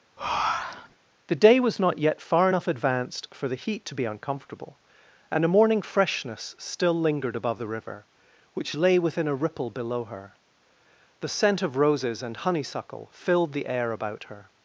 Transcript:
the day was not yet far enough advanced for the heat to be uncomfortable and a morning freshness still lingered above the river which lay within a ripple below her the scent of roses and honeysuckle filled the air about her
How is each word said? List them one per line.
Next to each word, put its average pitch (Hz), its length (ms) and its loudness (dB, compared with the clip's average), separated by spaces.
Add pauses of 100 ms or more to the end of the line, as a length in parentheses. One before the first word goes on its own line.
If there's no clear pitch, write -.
(1300)
the 170 80 0
day 220 220 8
was 247 220 0
not - 160 2
yet 151 240 0
far 180 300 4
enough 185 180 0
advanced 127 640 -2
for - 160 -8
the 127 100 -2
heat - 300 -6
to - 80 -12
be 127 120 -2
uncomfortable - 720 -8 (540)
and 160 140 2
a 165 40 2
morning 214 320 4
freshness - 760 -2
still 175 400 0
lingered 147 380 0
above 113 240 -2
the 113 80 -6
river 107 400 -10 (480)
which - 200 -6
lay 180 240 4
within 170 280 0
a 147 80 0
ripple 135 340 -2
below 120 360 -4
her 101 280 -14 (880)
the 156 80 -6
scent 202 320 2
of 131 160 -2
roses 131 460 2
and 117 140 -8
honeysuckle 135 760 -4
filled 175 400 0
the 143 140 -4
air 120 260 -2
about 107 320 -6
her 104 260 -18 (140)